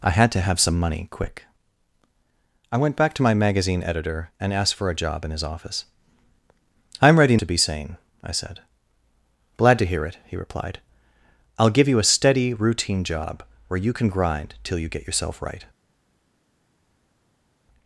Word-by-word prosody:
I - - +2
had 115 +6 +4
to 95 - -1
have 90 -1 -1
some 85 +1 +4
money 80 -2 -4
quick. - - -10 1.3
I 120 - 0
went 150 0 0
back 155 0 +2
to 140 - -3
my 115 -3 +4
magazine 95 -4 0
editor 80 -1 -6
and 100 0 -3
asked 100 0 +1
for 100 -2 -4
a 85 - -4
job 80 0 -5
in 80 - -8
his 80 0 -5
office. 80 +3 -7 1.2
"I'm 155 +3 +9
ready 135 -6 +7
to 105 -1 0
be 85 - -3
sane," 75 -4 0 0.3
I - - -11
said. - - -5 1.0
"Glad 120 +1 +6
to 105 - +1
hear 90 -4 -3
it," 80 - -10
he - - -12
replied. - - -10 0.8
"I'll 110 -1 +4
give 145 0 +6
you 130 -4 +3
a 105 - +6
steady 130 -2 +3
routine 110 -4 -1
job 80 -2 -7 0.3
where 90 - -4
you 120 +6 -2
can 120 -5 0
grind 85 -6 -3
till 90 - -4
you 80 0 -7
get - - -9
yourself - - -3
right." - - -10
95 Hz, 170 wpm, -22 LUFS, 85-115 Hz, 1.3 s, I'm